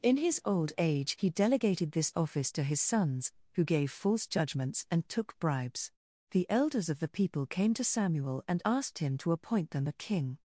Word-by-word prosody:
In 250 Hz, +2 st, +6 dB
his 330 Hz, +2 st, +1 dB
old 165 Hz, -6 st, +1 dB
age 150 Hz, -5 st, +2 dB
he 195 Hz, -, +2 dB
delegated 200 Hz, -, +2 dB
this 160 Hz, -1 st, +1 dB
office 150 Hz, -5 st, 0 dB
to 155 Hz, -, -1 dB
his 145 Hz, +1 st, +1 dB
sons, 145 Hz, -, +1 dB, 0.2 s
who 175 Hz, -, +3 dB
gave 150 Hz, -4 st, +1 dB
false 215 Hz, +7 st, 0 dB
judgments 135 Hz, -3 st, -2 dB
and 165 Hz, -2 st, +1 dB
took 230 Hz, -2 st, -4 dB
bribes. 130 Hz, -6 st, -2 dB, 0.4 s
The 180 Hz, -1 st, +2 dB
elders 240 Hz, -, +2 dB
of 150 Hz, -3 st, -3 dB
the 160 Hz, -, -2 dB
people 165 Hz, -5 st, -1 dB
came 200 Hz, -, +1 dB
to 255 Hz, -, -2 dB
Samuel 155 Hz, -, 0 dB
and 175 Hz, 0 st, -1 dB
asked 255 Hz, +2 st, 0 dB
him 140 Hz, -4 st, -1 dB
to 170 Hz, +3 st, -1 dB
appoint 165 Hz, +1 st, -1 dB
them 140 Hz, -1 st, -2 dB
a 145 Hz, -, -3 dB
king. 145 Hz, -9 st, -3 dB
165 Hz, 195 wpm, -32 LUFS, 145-205 Hz, 0.4 s, In